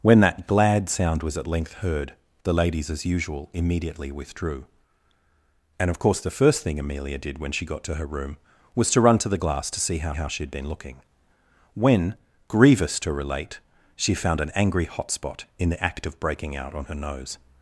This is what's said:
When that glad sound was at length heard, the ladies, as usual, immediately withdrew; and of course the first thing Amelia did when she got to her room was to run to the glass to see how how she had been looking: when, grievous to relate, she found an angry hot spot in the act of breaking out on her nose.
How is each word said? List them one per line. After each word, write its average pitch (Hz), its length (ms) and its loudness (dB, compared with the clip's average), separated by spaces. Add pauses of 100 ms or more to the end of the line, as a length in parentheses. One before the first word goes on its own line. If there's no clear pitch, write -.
When 113 200 10
that 92 260 2
glad 104 420 2
sound 80 320 0
was 78 160 -4
at 80 80 -8
length 82 280 -4
heard, 76 400 -4 (280)
the 90 140 0
ladies, 82 340 0
as 78 160 -8
usual, 85 480 -4
immediately 85 580 -2
withdrew; 71 540 -8 (1120)
and 90 120 0
of 82 80 -6
course 101 200 2
the - 160 -6
first 143 280 4
thing 76 160 -4
Amelia 69 400 -6
did 71 180 -8
when 71 140 -8
she 82 160 -6
got 76 160 -8
to - 100 -8
her 78 140 -6
room 71 300 -8 (360)
was 117 180 2
to 127 100 4
run 117 180 8
to - 100 -2
the 98 80 0
glass 78 320 -4
to - 100 -8
see 85 200 -4
how 76 160 -4
how 76 160 -4
she - 140 -8
had 71 80 -8
been 71 180 -8
looking: 67 320 -12 (720)
when, 107 420 4 (320)
grievous 110 540 6
to 82 100 -4
relate, 71 480 -6 (380)
she - 160 -2
found 82 260 0
an 76 160 -4
angry 95 300 2
hot - 260 -8
spot - 320 -8 (160)
in 90 80 0
the - 160 -2
act - 220 -6
of 80 160 -10
breaking 78 340 -4
out 69 180 -10
on 71 120 -8
her 76 120 -10
nose. 71 440 -10 (220)